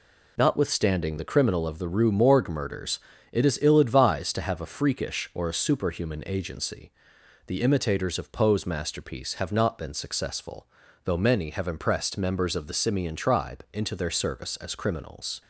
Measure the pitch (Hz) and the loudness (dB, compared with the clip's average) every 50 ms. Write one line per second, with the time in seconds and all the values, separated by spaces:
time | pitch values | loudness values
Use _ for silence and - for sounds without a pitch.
0 | _ _ _ _ _ _ _ - 123 151 - 151 143 - - - - 101 95 90 | _ _ _ _ _ _ _ 4 4 4 4 2 0 0 2 2 4 4 4 2
1 | 80 80 78 78 85 - - 143 135 110 90 85 82 80 80 82 95 85 87 104 | 0 -2 -4 -4 -8 2 4 4 4 6 4 2 0 -2 -4 -4 -4 -2 2 2
2 | 113 113 101 98 117 131 139 131 95 - 80 73 71 - - 50 50 - - - | 4 4 4 6 6 8 6 6 4 0 -4 -6 -6 -6 -8 -10 -6 -8 -8 -8
3 | - - - - _ _ - 120 139 143 135 - 147 147 151 151 143 117 113 139 | -10 -20 -20 -20 _ _ -2 2 2 2 2 4 4 6 6 6 6 6 6 6
4 | 131 107 80 71 - - - - 82 - 90 85 82 - - - 143 143 127 - | 6 6 4 0 -4 -4 -4 -4 -2 -2 -4 -4 -6 -10 -4 -2 0 0 0 0
5 | - - - - - - _ 90 87 82 82 - - - 147 135 101 87 - - | -4 -6 -4 -8 -8 -8 _ -4 -4 -2 -2 -2 0 0 0 0 0 -4 -4 -4
6 | 87 80 78 76 - - 98 98 87 - - - - - - - - - _ _ | -6 -6 -6 -8 -6 -4 -4 -4 -4 -6 -8 -8 -8 -8 -8 -12 -16 -20 _ _
7 | _ _ _ _ _ _ _ _ _ - 92 82 117 131 143 135 - 117 101 95 | _ _ _ _ _ _ _ _ _ -6 -4 0 2 2 2 2 2 0 0 0
8 | 92 90 - - 80 _ - - 113 107 104 92 - 95 82 76 73 - - 76 | 0 -2 -4 -6 -10 _ 0 2 4 4 4 2 2 -2 -4 -4 -4 -6 -10 -10
9 | - - - 64 - - - - 95 85 104 110 113 113 - - 80 76 78 - | -12 -10 -12 -10 -10 -10 -6 -6 -4 0 2 2 2 2 0 -4 -8 -8 -8 -10
10 | - - - - - 69 - - - - - - _ _ _ _ - - _ _ | -10 -8 -6 -6 -6 -6 -6 -10 -10 -10 -12 -12 _ _ _ _ -20 -20 _ _
11 | _ - 87 85 98 120 127 104 80 76 - - 87 87 82 78 - 117 95 - | _ -2 0 2 4 2 2 2 0 -4 -6 -4 -4 -4 -6 -2 -2 -2 0 0
12 | - - - 104 95 92 92 90 92 87 87 87 73 71 - - - 117 104 95 | -2 -6 -4 -2 -2 0 0 0 0 0 -2 -4 -6 -6 -6 -2 -2 -2 0 0
13 | 90 82 80 78 - 131 123 90 65 64 65 - - _ - 104 107 - 107 87 | -2 -4 -6 -2 0 2 2 2 0 -4 -12 -16 -18 _ -6 -6 -4 -4 -4 -4
14 | 90 82 - - - 82 67 - - - - - - - - - - 107 87 76 | -4 -4 -2 -2 -2 -4 -4 -6 -10 -10 -10 -10 -10 -12 -10 -4 -4 -4 -4 -4
15 | - - - - - - - - _ | -8 -12 -16 -12 -10 -10 -10 -10 _